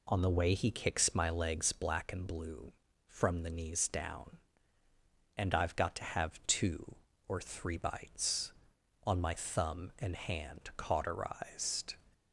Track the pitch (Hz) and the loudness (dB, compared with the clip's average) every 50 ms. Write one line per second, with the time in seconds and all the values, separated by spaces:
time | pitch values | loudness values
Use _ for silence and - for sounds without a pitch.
0 | _ - 110 92 87 92 90 87 87 87 95 - - 113 - - - - - - | _ 2 2 4 6 6 6 6 6 6 4 6 4 2 0 2 0 0 4 4
1 | - - - 87 82 85 85 85 82 80 80 82 - - - - 85 82 80 82 | 4 4 4 4 2 2 2 2 2 0 0 2 2 0 0 2 0 0 0 0
2 | - - - 92 90 87 85 80 80 80 80 64 - 69 - _ _ _ _ _ | 0 -4 -6 -6 -4 -4 -4 -4 -6 -6 -8 -10 -12 -16 -18 _ _ _ _ _
3 | _ _ - - - 95 90 85 82 85 82 85 82 80 80 - - - - 78 | _ _ 0 2 2 4 4 2 -2 -2 -4 -4 -4 -2 0 0 0 0 0 -2
4 | 78 85 80 - - - - - _ _ _ _ _ _ _ _ _ _ _ _ | -4 -4 -8 -10 -12 -14 -18 -20 _ _ _ _ _ _ _ _ _ _ _ _
5 | _ _ _ _ _ _ _ - 104 95 87 82 87 85 - - 90 82 - - | _ _ _ _ _ _ _ -2 0 2 4 2 2 2 2 0 0 0 0 -6
6 | - - - 90 82 80 - - - - - - - 92 78 - - - - - | -8 -4 0 0 0 0 -2 -6 0 0 2 4 4 2 0 -2 -8 -12 -16 -18
7 | _ _ _ _ _ - 95 87 - - - - - 90 85 - - - - - | _ _ _ _ _ -6 -6 -6 -6 -8 -10 -6 -4 -4 -4 -2 -2 -4 -4 -4
8 | - - - - - - - - - - - - _ _ _ _ _ _ _ _ | -12 -14 -8 -4 -2 -2 0 -2 -4 -6 -10 -20 _ _ _ _ _ _ _ _
9 | - 110 95 90 85 82 82 - - - - - 85 80 78 85 87 - - - | 0 2 2 2 2 0 -2 -4 -6 -2 0 0 0 0 -2 -6 -8 -10 -8 -4
10 | - 92 87 - - - 92 80 76 73 80 - - - - - - - 82 76 | -4 -4 -4 -4 -4 -4 -4 -4 -4 -8 -12 -12 -14 -12 -10 -10 0 2 2 2
11 | 73 85 85 - - - - - - - - - - - - - - - - - | 2 -2 -2 -2 -4 -6 -6 -8 -10 -10 -8 -6 -4 -4 -4 -4 -6 -8 -14 -14
12 | _ _ _ _ _ _ | _ _ _ _ _ _